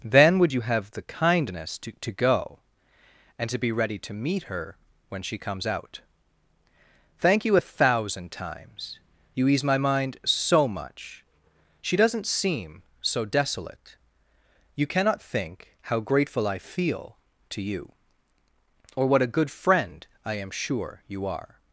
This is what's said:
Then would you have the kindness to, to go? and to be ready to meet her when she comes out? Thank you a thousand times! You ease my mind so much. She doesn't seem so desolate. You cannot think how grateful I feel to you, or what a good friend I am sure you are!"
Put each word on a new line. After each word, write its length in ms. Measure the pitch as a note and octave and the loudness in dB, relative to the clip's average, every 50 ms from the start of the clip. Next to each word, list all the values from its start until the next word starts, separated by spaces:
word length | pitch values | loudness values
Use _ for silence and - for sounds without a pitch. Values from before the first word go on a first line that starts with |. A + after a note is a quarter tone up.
| - | -4
Then 360 | A2 A#2 C3+ D3 E3 F#3 F#3+ | 6 8 10 10 10 8 6
would 140 | F3+ D#3 | 4 4
you 100 | C3 B2+ | 2 -2
have 300 | A2 A2+ A#2 A2+ G#2 - | -2 0 -2 -2 -2 -4
the 100 | - G#2+ | -12 -12
kindness 760 | - - - - D#3+ E3+ F3 F3 D3+ B2+ F#2 E2+ D#2+ D#2+ - - | -12 -12 -4 0 2 4 4 4 0 -2 -4 -8 -8 -10 -12 -12
to, 120 | - A#2 - _ | -12 -14 -12 _
to 120 | - A#2+ | -10 -10
go? 460 | F#2+ - A#2+ B2+ B2+ F#2 - - - _ _ _ _ _ _ _ _ _ _ _ _ _ _ _ _ - | -4 0 2 4 4 2 0 -6 -14 _ _ _ _ _ _ _ _ _ _ _ _ _ _ _ _ -8
and 100 | A#2 A2+ | -6 -4
to 100 | B2+ A2+ | -2 -2
be 140 | A#2+ A#2 | -2 0
ready 260 | A2 A2+ A2+ G#2+ G#2+ G2 | 0 0 0 -2 -2 -8
to 140 | - - | -8 -10
meet 320 | G#2 G#2 A#2 D3+ G3 F#3+ - | -8 -6 -4 -2 -4 -4 -4
her 320 | - F#2+ F2 D#2+ F2 - _ _ _ _ _ _ _ | -6 -6 -6 -6 -8 -12 _ _ _ _ _ _ _
when 140 | G2 F#2+ | -10 -8
she 160 | F#2+ - A2+ G#2 | -6 -8 -8 -6
comes 280 | - G#2+ G2 F#2+ F#2 | -6 -6 -6 -4 -4
out? 360 | A2 G2+ E2+ - - - - _ _ _ _ _ _ _ _ _ _ _ _ _ _ _ _ _ _ _ _ _ _ _ | -4 -4 -4 -6 -10 -20 -20 _ _ _ _ _ _ _ _ _ _ _ _ _ _ _ _ _ _ _ _ _ _ _
Thank 300 | _ - F3 G3+ A3 - | _ 2 4 4 4 2
you 100 | A3+ G3+ | 4 4
a 60 | F3+ | 4
thousand 720 | - - - - D3+ B2+ B2 A#2 G#2+ G2+ - F#2+ F2+ E2+ - | 2 0 0 2 2 2 4 0 -2 -4 -8 -8 -10 -12 -10
times! 680 | - F#2 E2+ D#2 - - - - - - - - - _ _ _ _ _ _ _ | -10 -8 -10 -10 -12 -16 -20 -18 -16 -16 -16 -16 -20 _ _ _ _ _ _ _
You 140 | C3 C3 | 0 2
ease 160 | C3+ C#3 C3+ C3+ | 4 4 2 2
my 140 | C#3+ C3+ | 2 2
mind 400 | C3+ C#3 C#3 C#3 C3+ C3+ C3 B2+ - - | 2 2 2 0 0 -2 -4 -6 -6 -2
so 420 | - - - - - F3 D#3+ D3 | -2 0 0 2 4 4 4 4
much. 560 | B2 G2 E2 D2 - - - - - - - _ _ _ _ _ _ _ _ _ _ _ _ | 4 -2 -6 -8 -10 -14 -16 -18 -18 -18 -20 _ _ _ _ _ _ _ _ _ _ _ _
She 140 | - - F#3 | -4 -2 4
doesn't 320 | F3 A3 A3+ A#3 A3+ - | 4 4 4 4 -2 -4
seem 560 | - - - - G3 E3 A#2+ F2 D#2 D#2+ F2 - _ _ _ | -4 -4 -2 0 -2 -2 -2 -6 -10 -16 -20 -20 _ _ _
so 220 | - - - B2+ A2 | -6 -4 -2 -2 -4
desolate. 720 | G#2+ - C#3+ C#3 - - - E2 - - _ _ - - _ _ _ _ _ _ _ _ _ _ _ _ _ _ _ _ | 2 2 0 0 0 -4 -8 -8 -10 -14 _ _ -20 -20 _ _ _ _ _ _ _ _ _ _ _ _ _ _ _ _
You 120 | - C#3+ | -4 -4
cannot 360 | - - F#3 G3 G#3+ G#3 - - | 0 0 2 2 2 0 -2 -8
think 460 | - - A2+ F2+ D#2+ F#2 _ - _ _ _ _ | -4 -4 -4 -4 -4 -10 _ -20 _ _ _ _
how 180 | - A#2+ A2+ | -2 -2 -2
grateful 480 | A2 - C3+ C#3+ C#3+ - - C3 G#2+ G2+ | 0 2 2 2 2 2 0 -2 -2 -2
I 100 | G2 F#2 | -2 -4
feel 560 | - - - - F3+ E3 A2 - - - - _ _ _ _ _ _ _ | -8 -8 -4 -2 -2 -2 -2 -4 -8 -14 -20 _ _ _ _ _ _ _
to 100 | - G#2+ | -8 -6
you, 320 | F#2+ G2+ G2+ E2+ - - _ _ _ _ _ _ _ _ _ _ _ _ _ _ _ _ _ _ _ - - | -4 -4 -4 -4 -6 -10 _ _ _ _ _ _ _ _ _ _ _ _ _ _ _ _ _ _ _ -10 -2
or 100 | C3 C3 | -2 2
what 160 | C3 C#3 C3 B2+ | 4 4 4 2
a 40 | |
good 240 | A#2+ A#2 D#3 D#3+ C#3+ | 2 0 0 -2 -2
friend 540 | - - - F#3 F#3+ E3+ A2+ F2 D2+ D2 - _ _ _ _ | -4 -4 2 2 2 2 2 -4 -10 -18 -20 _ _ _ _
I 80 | A2+ G#2+ | -6 -6
am 180 | G#2 G2 F#2+ | -6 -6 -8
sure 520 | - - - - C#3 A#2 F2+ - - - _ | -8 -8 -4 -4 -2 -4 -4 -6 -10 -16 _
you 180 | - G2 G2 G2 | -10 -8 -6 -4
are!" 340 | G2 F2 D2+ D#2 _ - _ _ _ | -4 -4 -6 -8 _ -20 _ _ _